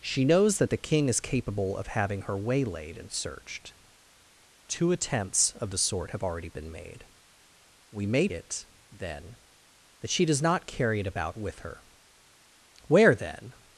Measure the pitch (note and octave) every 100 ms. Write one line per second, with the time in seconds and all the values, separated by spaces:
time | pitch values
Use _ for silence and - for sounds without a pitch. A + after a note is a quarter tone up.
0 | - C3 C3 E3+ G#3+ G3 B2+ A#2 - D#3
1 | C#3 A2 - C3 - G2+ F#2+ G2 - A2+
2 | G2+ G2+ - G2 G#2+ C3+ B2 E2 D#2 A2+
3 | A2 - - C2+ - - - - - -
4 | _ - - _ - - - - E3+ F3
5 | - B2+ F#2+ - - - G#2 F#2+ - F#2+
6 | D#2 G#2 F#2+ E2+ E2 - D#2 E2 E2 E2
7 | - - - - - - - _ _ G#2
8 | G2+ B2+ F3+ E2+ - - - - _ G2+
9 | F#2 D2+ E2 A#2 - - _ _ _ _
10 | - - E3 C#3 E3 F3+ - - A#2+ G#2+
11 | F#2+ F2+ E2 A2 G2 - D#2+ - - -
12 | _ _ - _ - - _ - - D#3+
13 | A3 A#2 E2 - A#2 - -